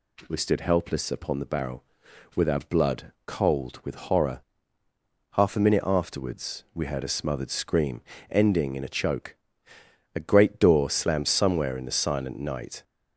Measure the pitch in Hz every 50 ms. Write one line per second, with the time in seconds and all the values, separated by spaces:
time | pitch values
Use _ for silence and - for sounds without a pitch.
0 | _ _ _ - - _ 80 78 - - 80 73 - 90 85 87 - - 80 73
1 | - - 64 - - - 69 69 69 - 76 73 67 62 64 64 _ _ _ _
2 | _ - - - - _ _ - 85 76 71 71 - _ - 82 76 69 65 -
3 | - - _ _ _ - - - 101 87 78 69 65 62 - - _ 69 - -
4 | - - 95 90 76 69 64 64 _ _ _ _ _ _ _ _ _ _ _ _
5 | _ _ _ _ _ _ - - 101 98 - 107 104 107 107 98 - - 98 92
6 | 87 - - 69 65 62 57 - - - - - _ _ _ 82 78 71 73 67
7 | 64 69 - - - 73 73 65 65 - - - - - - 82 76 69 62 58
8 | _ - - - - _ - 101 107 107 95 85 73 67 67 67 67 73 - -
9 | - 85 71 60 _ - - _ _ _ _ _ _ _ - - - _ _ _
10 | _ _ _ 80 78 - - 101 104 101 - - 104 92 80 73 69 69 - -
11 | - - 78 73 73 - - - 104 95 90 82 71 67 65 65 64 62 - -
12 | - 82 71 69 65 65 62 64 71 73 67 62 57 - - - _ _ _ _
13 | _ _ _